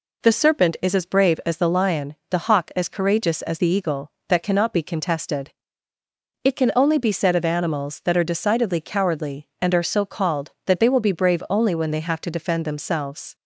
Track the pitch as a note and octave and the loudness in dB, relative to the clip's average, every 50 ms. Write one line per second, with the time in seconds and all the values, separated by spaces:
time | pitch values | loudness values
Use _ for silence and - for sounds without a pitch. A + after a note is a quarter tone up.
0 | _ _ _ _ - A3+ A3 - - G3+ G#3+ - F#3 E3 E3 - - F#3 F#3 F#3+ | _ _ _ _ 2 2 2 4 2 2 4 4 2 0 0 -2 -2 0 0 -2
1 | E3+ _ - G3 G3 F3+ D#3+ - - E3+ E3 - F3+ E3+ F3 F3+ F#3+ G3 E3+ D3+ | -2 _ 2 2 4 4 2 0 -2 -6 -2 0 0 0 2 0 0 0 0 -2
2 | C#3+ C#3+ D3+ _ _ _ - E3+ - - A3 F#3 - - - F#3 F3 - - - | -4 -6 -10 _ _ _ -4 -4 0 2 2 2 0 -2 -4 -4 -4 -4 -4 -2
3 | F#3+ G3 G3+ A3+ - E3+ D#3+ - - - E3 - F3+ E3+ F3+ G3+ - E3 C#3+ C#3 | 0 2 0 2 0 -2 -2 -2 -4 -6 -2 0 2 2 2 0 0 -2 -4 -4
4 | D3 - _ _ _ _ F#3 E3+ - - G3 G3 G#3+ A#3 - F3 D3+ - E3+ D#3 | -6 -12 _ _ _ _ 0 0 0 0 0 0 0 2 0 -2 -2 -2 -4 -4
5 | - - E3+ D#3+ - - D#3 C#3 C#3 - _ _ _ _ _ _ _ _ _ _ | -2 -2 -4 -4 -4 -4 -4 -6 -6 -8 _ _ _ _ _ _ _ _ _ _
6 | _ _ _ _ _ _ _ _ _ C4+ - - B3+ A#3 - B3 C#4 D4 D#4 D4 | _ _ _ _ _ _ _ _ _ 0 2 2 0 2 2 2 2 4 2 2
7 | A#3 A3 G3 - - F#3 F3 F3 D#3+ E3 E3+ F3 F3+ E3 D3+ C#3+ C#3+ C#3+ - - | 0 0 0 2 0 2 2 2 0 0 -2 0 0 -2 -2 -2 -4 -6 -10 -6
8 | _ F3+ E3+ F3 E3+ D#3+ E3+ - - G#3 A3 A#3+ A#3+ F#3 F3 E3 - - - G3+ | _ 0 2 2 2 0 -2 -2 0 0 2 2 0 0 -2 -4 -4 -4 -2 0
9 | G3 F3+ E3 D3 D#3 C#3+ C#3 C#3+ - _ _ _ F#3 F3+ F3 F3 E3+ - - G#3 | 0 0 0 -2 -4 -6 -6 -10 -12 _ _ _ 0 2 2 2 0 0 -2 -2
10 | G3+ _ - - G3+ F3 D#3 C#3+ C#3+ - _ _ _ - F#3 E3+ A3+ B3 C4+ B3+ | -2 _ -2 -2 0 0 0 -2 -4 -8 _ _ _ 0 2 2 4 2 2 2
11 | G3 G#3 F3+ - F#3 F3+ F3 E3 - - G3 G#3+ A#3 G#3+ F3 D#3+ D#3+ D#3 D3+ D#3 | 2 0 0 2 2 2 2 0 -2 -2 0 0 2 0 0 0 -2 -2 -2 -4
12 | D#3+ F3 E3 - - E3+ D#3 E3+ - - E3+ E3 D#3+ D3+ D3+ D3+ - - F3+ D#3 | -2 -4 -6 -4 -4 -6 -6 -4 -2 -2 -2 -2 -2 -4 -6 -6 -4 -4 -4 -4
13 | C#3+ C#3 D3+ - - - - _ _ | -4 -6 -10 -12 -16 -18 -20 _ _